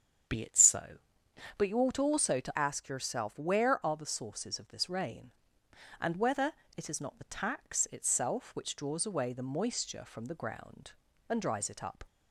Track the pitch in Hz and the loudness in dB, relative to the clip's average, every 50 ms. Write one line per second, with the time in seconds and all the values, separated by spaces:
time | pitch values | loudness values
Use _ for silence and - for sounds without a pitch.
0 | _ _ _ _ _ _ - 110 - - - - - - - - - - - - | _ _ _ _ _ _ -6 -6 -6 0 8 10 10 10 10 6 -8 -10 -18 -20
1 | _ _ _ _ _ _ _ - - - - - 208 185 208 240 262 262 233 - | _ _ _ _ _ _ _ -18 -18 -16 0 0 0 4 6 4 4 4 4 2
2 | 277 294 302 294 - - 151 127 - - - 151 147 143 143 - _ - 135 131 | 2 2 4 4 4 2 2 0 0 -2 0 2 2 2 0 -4 _ -6 -6 -4
3 | - - - 127 110 104 - - 147 170 190 214 233 254 269 - - 160 156 156 | -4 -4 -2 -2 -2 -2 -4 -4 0 2 4 4 4 4 2 2 2 -2 -2 -2
4 | 151 - - - 131 107 - - - 104 - - 101 _ - - - - 180 190 | -4 -6 -6 -6 -6 -8 -8 -10 -8 -8 -8 -10 -10 _ -4 -4 -4 -2 -2 -4
5 | 180 117 - - - - _ _ _ _ _ _ _ _ - - - - - - | -4 -4 -6 -12 -16 -20 _ _ _ _ _ _ _ _ -20 -20 -20 -20 -8 -4
6 | - 165 165 180 226 247 277 - 269 302 - _ _ _ - - - - 151 - | -2 -2 0 2 2 2 4 2 0 -2 -2 _ _ _ -14 -12 -8 -8 -6 -6
7 | 147 131 - - - _ - - - 208 277 - _ _ - - - - - 117 | -6 -8 -8 -12 -16 _ -6 -4 -4 -4 -4 -6 _ _ -2 -2 -2 -2 -4 -6
8 | - - - - 131 123 180 247 - - - 139 - - - - 151 139 151 170 | -2 0 2 2 2 0 0 -2 -4 -6 -10 -8 -8 -8 -8 -4 -4 -4 -2 -2
9 | - 220 190 151 123 123 127 127 127 131 135 156 208 247 - - - - - - | -2 -2 0 -2 -2 -2 -2 -6 -6 -2 -2 0 0 0 -2 -4 -6 -6 -8 -12
10 | 120 - - 113 113 127 165 - - 110 113 - - - - - - - - _ | -12 -12 -10 -10 -8 -8 -8 -6 -6 -6 -6 -8 -14 -16 -18 -18 -20 -20 -20 _
11 | _ _ _ _ _ _ 233 233 190 147 110 104 - - 104 - - - - - | _ _ _ _ _ _ -2 0 2 0 0 0 -4 -6 -6 -6 -8 -8 -8 -10
12 | - _ _ _ _ _ | -18 _ _ _ _ _